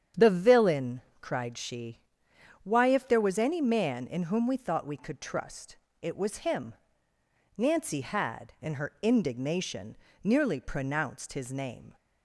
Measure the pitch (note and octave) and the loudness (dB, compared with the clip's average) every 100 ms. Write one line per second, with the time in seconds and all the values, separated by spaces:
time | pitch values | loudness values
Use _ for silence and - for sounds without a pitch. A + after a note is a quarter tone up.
0 | _ - A3+ F3+ G3+ B3 G#3 C#3+ B2+ B2 | _ 6 6 8 8 8 8 2 -2 -6
1 | _ _ - C3+ B2 A#2+ - A#2+ A#2 A#2 | _ _ -6 -4 -4 -8 -10 -8 -10 -14
2 | _ _ _ _ - - F#3+ A#3 B3+ C4+ | _ _ _ _ -20 -18 0 2 4 2
3 | - A#3 G3+ F#3 A#3+ F4 C4 A3+ E3 B2 | 4 2 4 2 0 0 2 2 0 -2
4 | B2+ E3 E3 A3 A#3+ C4 - D#3+ C#3+ D3 | -6 -6 -2 0 0 -2 -2 -4 -4 -10
5 | - C#3 - D#3+ C3 - - - _ _ | -10 -12 -6 -8 -8 -16 -18 -20 _ _
6 | E3 - G#3 - E4 C4 A#2 - _ _ | -8 -4 -4 -4 -4 -4 -6 -16 _ _
7 | _ _ _ _ _ - B3+ D#4+ - D#3 | _ _ _ _ _ -2 0 0 -2 -6
8 | G#3+ G#3 C#3 A#2 - _ D#3+ C#3 D3 _ | -4 -4 -4 -6 -16 _ -8 -6 -8 _
9 | G#3+ B3 D3+ A#2+ C3+ F3 F3 - G#2 - | 2 2 2 -4 -4 -4 -4 -10 -14 -18
10 | _ _ F#3+ C4+ C#4 C#3 - D3+ C3+ D3+ | _ _ 0 2 2 -2 -6 -6 -4 -2
11 | C#3 - - D3 B2 C3+ C3+ - - _ | -4 -8 -10 -10 -8 -8 -8 -10 -20 _
12 | _ _ | _ _